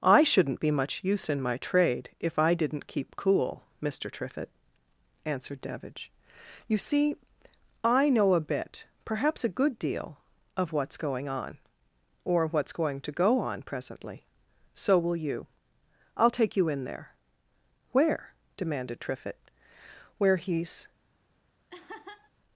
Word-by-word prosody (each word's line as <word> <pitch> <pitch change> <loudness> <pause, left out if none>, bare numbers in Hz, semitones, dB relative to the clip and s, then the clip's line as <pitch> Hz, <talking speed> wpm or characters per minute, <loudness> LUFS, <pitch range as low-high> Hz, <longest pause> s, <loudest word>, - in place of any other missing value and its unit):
"I 300 - +9
shouldn't 185 - +5
be 155 - +2
much 140 -1 -1
use 195 -1 0
in 145 -2 0
my 125 -2 -1
trade 135 -5 +2
if 165 -2 -2
I 160 +2 +5
didn't 155 -3 -3
keep 135 - -6
cool, 195 -9 +1
Mister - - -3
Triffitt," - - -8 0.8
answered 140 -2 -5
Davidge. - - -9 0.6
"You 215 -1 +2
see, 290 +5 +1 0.7
I 255 +5 +5
know 210 -7 +5
a 175 - +5
bit 155 - -5 0.2
perhaps 255 +8 0
a 235 - -1
good 265 -2 +2
deal - - -4 0.4
of 180 -3 -1
what's 140 -3 -1
going 140 -2 -3
on 135 -1 -6 0.7
or 170 -2 +3
what's 155 -4 -1
going 145 -5 -2
to 150 - -6
go 195 - +4
on, - - -3
presently. - - -9 0.5
So 195 -3 +4
will 170 0 +1
you. 155 -4 -4 0.7
I'll 235 +1 +6
take 230 -3 +1
you 185 -5 +3
in 140 -3 -3
there." - - -10 0.8
Where?" 290 +5 +2 0.2
demanded 135 - -4
Triffitt. - - -7 0.7
"Where 190 -1 +5
he's 170 -1 -2
170 Hz, 135 wpm, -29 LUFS, 145-215 Hz, 0.8 s, I